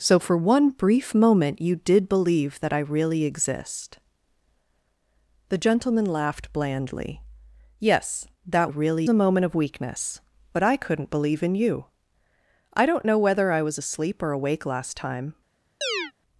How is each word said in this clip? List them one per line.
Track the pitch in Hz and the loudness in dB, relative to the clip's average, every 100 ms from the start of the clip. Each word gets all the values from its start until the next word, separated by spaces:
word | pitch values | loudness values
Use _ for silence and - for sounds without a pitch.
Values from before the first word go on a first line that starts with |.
So | - 180 | 6 4
for | - | 4
one | 175 170 269 285 | 0 4 4 4
brief | - 190 247 - | 2 2 2 2
moment | 214 226 202 147 - | 4 6 6 2 -2
you | 170 | -4
did | 175 - 196 190 | -2 4 2 4
believe | 190 175 170 143 - | 0 2 0 -2 -6
that | 156 | -4
I | 143 | -4
really | 147 151 160 160 | -2 -2 -2 0
exist," | 151 143 - - - - - - _ _ _ _ _ _ _ _ _ _ _ _ _ _ _ | -2 -2 -6 -6 -8 -14 -14 -20 _ _ _ _ _ _ _ _ _ _ _ _ _ _ _
the | 190 | 0
gentleman | 220 233 254 226 | 2 2 0 0
laughed | 208 156 147 147 - | 0 -2 -4 -6 -8
blandly. | 151 143 135 135 - - 147 - - - - _ _ | -6 -4 -4 -6 -8 -10 -12 -20 -20 -20 -20 _ _
"Yes, | 214 175 - - - _ | 2 2 0 -10 -12 _
that | 180 175 160 | -2 0 0
really | 147 151 160 165 | 0 0 0 2
a | 220 | 4
moment | 190 185 | 4 2
of | 180 | 0
weakness... | 165 147 - 127 - - - _ _ _ | 0 -2 -4 -10 -8 -10 -12 _ _ _
but | 170 | 0
I | 202 269 | 0 0
couldn't | - 156 139 | -2 -4 -2
believe | 151 147 151 | -2 0 0
in | 175 | -2
you. | 190 233 135 - _ _ _ _ _ _ _ _ | 0 0 -2 -8 _ _ _ _ _ _ _ _
I | - 269 | 0 2
don't | 339 | 2
know | 214 214 | 2 2
whether | 202 196 190 | 4 2 2
I | 160 | 2
was | 156 151 | 0 -4
asleep | - - 160 202 | -8 -4 -4 -2
or | 160 | -4
awake | 143 139 151 | -2 -2 -2
last | 143 127 127 - | -4 -6 -8 -10
time. | 135 127 139 - _ _ _ _ 539 415 311 _ _ | -8 -8 -10 -14 _ _ _ _ -6 -4 -8 _ _